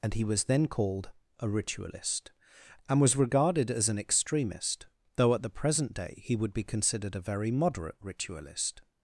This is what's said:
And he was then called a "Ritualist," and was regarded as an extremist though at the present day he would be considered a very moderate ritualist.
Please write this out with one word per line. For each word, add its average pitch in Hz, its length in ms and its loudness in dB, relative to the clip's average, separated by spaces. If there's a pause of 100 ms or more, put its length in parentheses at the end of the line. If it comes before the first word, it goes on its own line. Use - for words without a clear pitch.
And 107 100 -2
he 110 100 0
was 107 220 0
then 143 220 4
called 98 440 -2 (280)
a 113 100 -2
"Ritualist," - 800 -4 (560)
and 151 120 4
was 131 160 6
regarded 139 540 4
as 113 200 0
an 104 80 0
extremist - 880 -2 (320)
though 120 140 6
at 113 80 0
the 117 80 -6
present 151 440 0
day - 300 -8
he 123 100 0
would 107 200 0
be 107 100 -2
considered 101 500 -2
a 98 60 -6
very 104 320 -2
moderate 123 480 -2
ritualist. - 800 -8 (220)